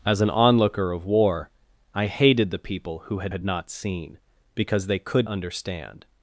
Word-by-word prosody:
As 105 0 +2
an 105 - +4
onlooker 110 -5 +4
of 90 0 -7
war 100 -5 +2 0.4
I 105 +1 0
hated 120 -3 +4
the - - -5
people 85 -4 -9
who 105 -3 -5
had 95 0 -6
had 95 -1 -8
not 90 -4 -4
seen, 90 -7 -7 0.4
because 100 -3 -1
they 100 -1 0
could 125 +3 0
understand. 90 - -8
100 Hz, 175 wpm, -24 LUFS, 90-105 Hz, 0.4 s, an